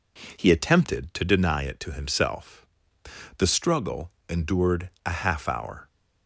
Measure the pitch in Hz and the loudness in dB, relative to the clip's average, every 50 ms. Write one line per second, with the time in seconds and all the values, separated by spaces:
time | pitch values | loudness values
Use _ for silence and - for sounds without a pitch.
0 | _ _ _ - - - - - - 92 85 - - - 165 180 147 - - - | _ _ _ -20 -20 -18 -10 2 4 4 6 4 4 4 6 6 6 4 -2 -6
1 | 67 80 _ - 87 90 101 92 92 82 78 71 69 67 - _ - - 67 65 | -6 -10 _ -6 2 2 4 4 4 2 0 0 -2 -6 -8 _ -10 -8 -8 -6
2 | 71 73 - - 69 - - - - - - - _ _ _ _ _ _ _ _ | -6 -4 0 0 0 0 -2 -8 -14 -20 -20 -20 _ _ _ _ _ _ _ _
3 | _ - - - - - - - 95 - - - - 175 165 151 101 71 62 65 | _ -18 -18 -18 -20 -20 -2 0 0 0 0 0 0 0 0 0 -2 -4 -6 -8
4 | 80 - _ _ _ - 82 87 80 80 98 90 90 90 87 85 90 92 _ _ | -10 -12 _ _ _ -4 -4 -4 -2 0 0 2 2 2 2 0 -4 -10 _ _
5 | _ 92 85 82 - 95 78 69 - - 64 58 55 - 50 - - _ _ _ | _ -6 -6 -2 0 -2 -2 0 -4 -4 -4 -4 -8 -10 -14 -14 -18 _ _ _
6 | _ _ _ _ _ | _ _ _ _ _